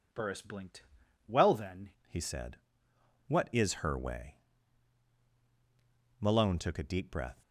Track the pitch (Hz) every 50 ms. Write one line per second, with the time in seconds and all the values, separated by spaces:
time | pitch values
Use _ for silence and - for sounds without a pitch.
0 | _ _ _ - 110 101 92 - - 95 107 98 95 90 - - - _ - -
1 | _ _ _ _ _ - 110 135 175 214 165 110 107 95 92 92 98 95 _ _
2 | _ _ - 85 85 - - 67 60 60 - - _ _ _ _ _ _ _ _
3 | _ _ _ _ _ - 139 175 - - - 120 107 90 - - - 80 69 65
4 | 65 64 60 60 62 71 _ _ _ _ _ _ _ _ _ _ _ _ _ _
5 | _ _ _ _ _ _ _ _ _ _ _ _ _ _ _ _ _ _ _ _
6 | _ _ _ _ 104 104 110 113 110 98 90 82 - 90 82 - 76 - 92 90
7 | - - - 80 64 62 - _ _ _